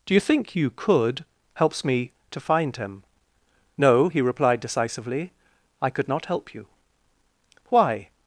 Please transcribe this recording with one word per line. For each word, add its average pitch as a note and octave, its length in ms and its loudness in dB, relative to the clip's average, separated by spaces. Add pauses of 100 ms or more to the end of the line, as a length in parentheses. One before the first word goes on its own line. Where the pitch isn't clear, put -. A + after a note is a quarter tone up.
Do - 80 0
you G3 60 6
think C#4+ 380 0
you D3 140 2
could C3+ 540 0 (300)
helps - 300 -2
me B2 280 -2 (180)
to C#3 100 -12
find D#3+ 360 -2
him?" G2 260 -10 (760)
"No," C3+ 320 6
he D#3+ 140 -2
replied B2 400 0
decisively. B2 720 -6 (500)
"I C3 80 0
could - 180 -4
not C#3 180 -4
help - 280 -6
you." G#2+ 140 -16 (1000)
"Why?" C3+ 400 2 (160)